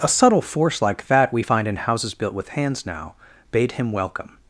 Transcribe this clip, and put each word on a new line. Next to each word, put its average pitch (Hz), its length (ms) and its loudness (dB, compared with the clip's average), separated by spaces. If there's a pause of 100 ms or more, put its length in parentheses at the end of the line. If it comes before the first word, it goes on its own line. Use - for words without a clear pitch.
A 151 40 0
subtle 226 340 4
force - 400 -2
like 101 260 -2
that 135 240 4
we 117 120 0
find 110 260 0
in 104 100 -2
houses 113 380 -2
built 101 200 -4
with 98 160 -8
hands 139 360 -4
now 80 300 -10 (340)
bade 120 220 0
him 120 200 -4
welcome. - 460 -6 (120)